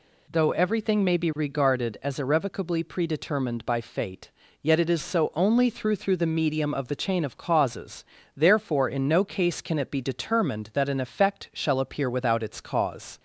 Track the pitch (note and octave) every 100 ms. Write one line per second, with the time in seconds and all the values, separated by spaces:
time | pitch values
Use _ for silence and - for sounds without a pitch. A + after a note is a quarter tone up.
0 | _ _ _ E3 D#3 - F3 A3 G#3+ G#3+
1 | F#3+ F3 E3 D3+ D3 D3+ C#3 B2+ A#2+ -
2 | C#3 C3+ C3+ D#3 F#3+ - E3+ E3 E3 -
3 | E3 D3+ - C#3+ B2+ A#2 - A#2+ - -
4 | G#2+ F#2 - _ _ _ C#3+ D#3+ E3 E3+
5 | - F3 D#3 - G3 A#3 B3 - G#3+ G#3+
6 | - F3+ E3 D#3+ D#3+ D3+ D3+ C#3 B2 C#3+
7 | - F#3 D3 - - E3 C3+ G2 - -
8 | - - _ - D#3+ G#3 - C#3+ B2+ C3+
9 | C3+ E3 G3+ - F3 - - D#3 - C#3
10 | B2 B2 - A3+ F3 G#2+ G#2+ C#3+ C#3 C3+
11 | B2+ - G3 _ - - - C3 C3 -
12 | C3 B2 A#2+ A#2 A2 - - B2 G2 F#2
13 | - -